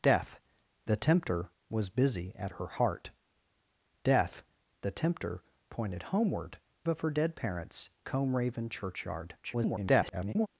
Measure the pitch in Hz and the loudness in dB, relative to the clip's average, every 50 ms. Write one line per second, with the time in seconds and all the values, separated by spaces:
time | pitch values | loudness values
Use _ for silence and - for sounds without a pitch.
0 | - 139 120 85 - - - - _ _ _ _ _ _ _ _ _ - 107 - | 6 6 4 4 2 -4 -14 -20 _ _ _ _ _ _ _ _ _ 0 0 2
1 | - 151 165 180 - - 92 85 87 - _ _ _ _ 113 110 101 92 _ 123 | 4 4 4 4 4 0 -2 -2 -2 -6 _ _ _ _ -2 -2 -2 0 _ 2
2 | 131 139 113 92 87 95 - - 98 98 - - 92 82 - - 123 104 87 - | 2 2 2 -2 -6 -6 -6 -6 -8 -8 -6 -8 -8 -8 0 2 2 2 2 -2
3 | - - _ _ _ _ _ _ _ _ _ _ _ _ _ _ _ _ _ _ | -10 -18 _ _ _ _ _ _ _ _ _ _ _ _ _ _ _ _ _ _
4 | _ 135 135 117 90 87 - - - _ _ _ _ _ _ _ - 101 - - | _ 4 4 4 4 0 -4 -14 -20 _ _ _ _ _ _ _ -6 -4 -2 0
5 | - 170 170 - - - 90 92 _ _ _ _ _ _ - - 113 104 90 90 | 0 0 0 0 -4 -6 -6 -6 _ _ _ _ _ _ -6 -4 -4 -2 -4 -6
6 | - - - 202 233 190 117 85 82 82 - - _ _ _ _ _ 170 160 - | -4 -2 0 2 2 2 0 -2 -4 -6 -12 -18 _ _ _ _ _ -2 -2 0
7 | - 160 143 151 156 165 165 - - 107 90 87 80 - - - - - _ _ | -2 0 2 2 0 0 -2 -2 -2 -2 -2 -2 -4 -4 -6 -6 -6 -8 _ _
8 | _ - - 135 139 131 127 127 123 123 117 123 117 113 - - - 95 - - | _ -4 -2 0 0 2 2 2 0 0 -2 -2 -4 -4 -6 -6 -6 -6 -6 -6
9 | - 90 87 82 85 85 - _ - - - 120 117 175 117 98 101 92 135 113 | -6 -6 -6 -6 -6 -10 -14 _ -12 -4 -2 0 0 0 0 0 4 6 6 6
10 | 87 - - 92 101 101 113 208 226 - _ | 6 2 -2 -4 -4 -2 0 0 0 0 _